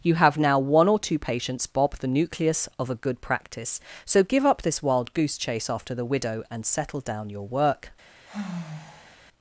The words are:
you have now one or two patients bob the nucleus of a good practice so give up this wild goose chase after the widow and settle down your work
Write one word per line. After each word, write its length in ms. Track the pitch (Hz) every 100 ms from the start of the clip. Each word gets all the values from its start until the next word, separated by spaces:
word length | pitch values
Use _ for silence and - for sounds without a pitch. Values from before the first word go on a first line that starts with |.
you 120 | 170
have 220 | 165 156 147
now 220 | 151 139
one 280 | 135 151 180
or 120 | 214
two 200 | - 156
patients 480 | - 120 - 127 -
bob 300 | 135 143 -
the 100 | 131
nucleus 600 | 135 170 - 160 156 - -
of 100 | 156
a 60 |
good 260 | 120 135 123
practice 580 | - 127 - - 113 - - -
so 180 | - 202
give 220 | 190 269
up 160 | 277 -
this 200 | 170 -
wild 320 | 143 127 120
goose 240 | 165 151 -
chase 320 | - 117 -
after 240 | 113 -
the 120 | 123
widow 380 | 120 135 120 110 -
and 160 | 117
settle 360 | - - 143 147
down 280 | 123 107 107
your 180 | 101 101
work 440 | 127 147 - - - - - - 202 185 175 156 156 151 - - - - _